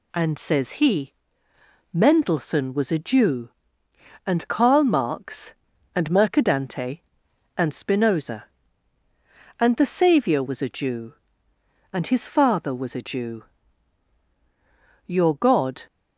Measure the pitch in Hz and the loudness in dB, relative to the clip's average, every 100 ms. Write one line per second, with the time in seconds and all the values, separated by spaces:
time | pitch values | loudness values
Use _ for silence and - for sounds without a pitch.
0 | _ 170 160 147 - 147 127 - 294 180 | _ -2 -2 -2 0 0 0 0 0 0
1 | 139 _ _ _ _ _ _ _ _ 165 | -4 _ _ _ _ _ _ _ _ 2
2 | 262 320 285 156 - 156 131 131 135 160 | 4 4 2 -2 -2 -4 -2 -4 -2 -4
3 | - 262 208 127 117 _ _ _ _ _ | 0 2 2 0 -8 _ _ _ _ _
4 | - - - 180 - - 240 285 277 151 | -20 -12 -4 -4 -4 0 4 4 2 0
5 | 120 156 - - - _ _ _ _ 185 | -2 -6 -10 -16 -16 _ _ _ _ -4
6 | 151 180 214 - 226 139 135 - 123 143 | 0 2 2 2 0 -2 -4 -8 -8 -10
7 | _ _ _ _ _ - 160 - - 202 | _ _ _ _ _ -2 -2 -2 -2 2
8 | 226 175 - 107 - _ _ _ _ _ | 2 0 -4 -12 -14 _ _ _ _ _
9 | _ _ _ _ - - 233 240 285 - | _ _ _ _ -20 -2 0 2 0 2
10 | 359 330 202 143 131 131 127 - 139 120 | 4 4 2 0 -2 -4 -6 -4 -4 -4
11 | 113 _ _ _ _ _ _ _ _ 185 | -10 _ _ _ _ _ _ _ _ -6
12 | 165 254 - - 269 190 147 127 127 127 | -2 -2 -2 2 2 2 -4 -6 -6 -8
13 | - 131 117 113 - _ _ _ _ _ | -8 -6 -6 -10 -16 _ _ _ _ _
14 | _ _ _ _ _ _ _ _ _ _ | _ _ _ _ _ _ _ _ _ _
15 | - 180 165 147 247 233 131 131 - _ | -4 2 2 4 2 2 0 -6 -20 _
16 | _ | _